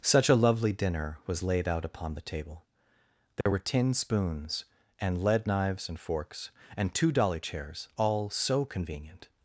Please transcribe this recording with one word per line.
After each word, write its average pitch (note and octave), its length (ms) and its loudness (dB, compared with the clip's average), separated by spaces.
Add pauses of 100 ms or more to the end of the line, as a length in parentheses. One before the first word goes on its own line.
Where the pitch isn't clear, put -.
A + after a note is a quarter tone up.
Such - 260 4
a C#3 60 10
lovely A2+ 380 4
dinner D#2+ 540 -2
was F2+ 160 -2
laid F#2 240 2
out E2+ 180 0
upon D#2+ 300 -6
the D#2+ 100 -12
table! D#2 380 -8 (720)
There - 160 0
were F#2+ 100 2
tin C3 340 0
spoons, E2+ 720 -2 (360)
and F2+ 220 0
lead G#2+ 260 2
knives G2 420 0
and E2+ 100 -8
forks, - 520 -6 (260)
and G2 180 0
two E3 160 2
dolly G2+ 300 2
chairs D2+ 560 -10
all G#2+ 320 2
SO C3 380 -2
convenient! D#2 600 -8 (160)